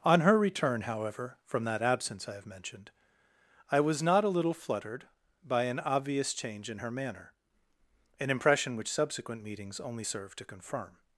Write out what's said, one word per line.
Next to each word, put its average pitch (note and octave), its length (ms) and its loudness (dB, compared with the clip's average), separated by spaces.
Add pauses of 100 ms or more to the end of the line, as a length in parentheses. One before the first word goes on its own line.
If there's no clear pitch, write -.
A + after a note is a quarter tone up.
"On E3+ 180 8
her G3 160 8
return, D#3 440 2
however, A2 640 -6
from A#2 200 -2
that A2 180 0
absence A#2+ 440 0
I G#2+ 60 -10
have G2+ 140 -12
mentioned, G2 420 -14 (800)
I C#3+ 100 4
was D3 220 2
not F3+ 220 6
a G#3 60 2
little E3+ 240 2
fluttered A2 540 -4 (360)
by B2 200 2
an B2 160 -2
obvious C#3 540 0
change G#2 360 -8
in G#2+ 100 -8
her A#2 100 -6
manner; A#2 440 -8 (840)
an C#3 120 -2
impression C3+ 440 4
which A2 160 -6
subsequent A#2+ 520 -4
meetings G2+ 360 -10
only A#2 240 -8
served G2 380 -8
to G2+ 60 -12
confirm. G2 540 -8 (180)